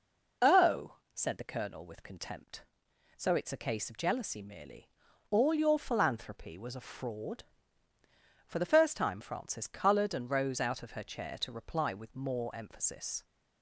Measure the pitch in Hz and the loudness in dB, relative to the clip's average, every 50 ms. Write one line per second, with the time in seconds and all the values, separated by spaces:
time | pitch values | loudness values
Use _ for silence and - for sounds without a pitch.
0 | _ _ _ _ _ _ _ _ 240 269 349 381 262 120 95 - 71 - - _ | _ _ _ _ _ _ _ _ 6 8 8 10 8 6 4 0 -6 -12 -16 _
1 | _ _ _ - - 139 104 - - - - 123 107 101 - 80 87 87 82 - | _ _ _ -4 -4 -4 -4 -4 -8 -6 -4 -4 -4 -4 -6 -10 -12 -12 -14 -16
2 | _ - 98 87 - - 92 76 - _ - - - _ _ _ _ _ _ _ | _ -16 -12 -12 -8 -10 -10 -12 -12 _ -18 -18 -18 _ _ _ _ _ _ _
3 | _ _ _ - - 190 175 147 - - 139 - - 139 113 107 - - 110 - | _ _ _ -4 0 2 2 2 0 -2 -8 -6 -2 -2 -2 -2 -4 -6 -6 -2
4 | - 170 208 135 120 - - 107 98 101 104 85 73 67 58 57 - _ _ _ | -2 0 0 -2 -4 -6 -8 -8 -10 -12 -12 -14 -14 -14 -14 -16 -18 _ _ _
5 | _ _ _ _ _ _ 208 208 262 302 320 302 311 302 302 294 - - 247 220 | _ _ _ _ _ _ 4 4 6 6 4 4 4 4 4 4 2 -2 2 4
6 | 175 143 120 - - - 104 - - 82 80 92 110 123 123 127 - - - - | 4 2 2 -2 -8 -12 -12 -12 -12 -12 -10 -10 -10 -8 -8 -10 -12 -12 -10 -6
7 | 135 120 107 107 107 151 233 - - _ _ _ _ _ _ _ _ _ _ _ | -6 -4 -4 -4 -6 -6 -8 -10 -12 _ _ _ _ _ _ _ _ _ _ _
8 | _ _ _ _ _ _ _ _ _ _ - - 175 - - 320 320 302 - - | _ _ _ _ _ _ _ _ _ _ -2 -2 2 8 8 8 8 6 2 0
9 | 175 110 92 101 - - 117 90 - - - 117 107 - - - - 196 208 202 | 0 -2 -2 -4 -8 -8 -8 -8 -6 -8 -8 -8 -8 -10 -8 2 4 4 6 6
10 | 208 202 - 135 120 120 139 135 135 135 127 - 131 120 127 - - 113 - 113 | 2 0 -2 -4 -2 0 0 0 0 0 -2 -2 -2 -2 -2 -4 -8 -10 -8 -10
11 | 104 - - - 98 76 67 - - - 117 117 _ - - 160 151 123 98 101 | -10 -8 -8 -8 -8 -8 -6 -6 -8 -6 -6 -12 _ -4 -2 0 0 0 -2 -4
12 | 110 - _ 131 135 139 127 123 117 120 - 110 110 - - - - - - - | -10 -10 _ -6 -4 -2 -2 -2 -2 -4 -6 -8 -10 -12 -8 -6 -6 -6 -6 -6
13 | - - - - - _ _ _ _ _ _ _ | -10 -8 -8 -10 -12 _ _ _ _ _ _ _